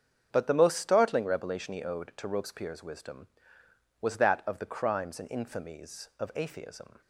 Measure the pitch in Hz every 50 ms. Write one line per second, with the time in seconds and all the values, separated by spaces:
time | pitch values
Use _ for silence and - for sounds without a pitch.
0 | _ _ _ _ _ _ - 127 123 - 143 147 170 175 170 - - - 185 214
1 | 233 220 - 123 104 95 92 90 - 90 92 92 - - 95 92 - 87 87 85
2 | 85 - _ - - 101 101 101 98 - - - 101 82 82 - - 82 78 -
3 | - - 69 65 - _ _ _ _ _ - - _ _ _ _ _ _ _ _
4 | - 113 107 107 120 104 92 - - 107 98 - 101 - - - - 113 107 98
5 | 92 87 82 - 98 - 127 123 117 - - 104 78 85 80 76 76 - - -
6 | - - _ - 117 - - 151 160 156 - - - - - - - - 50 -
7 | _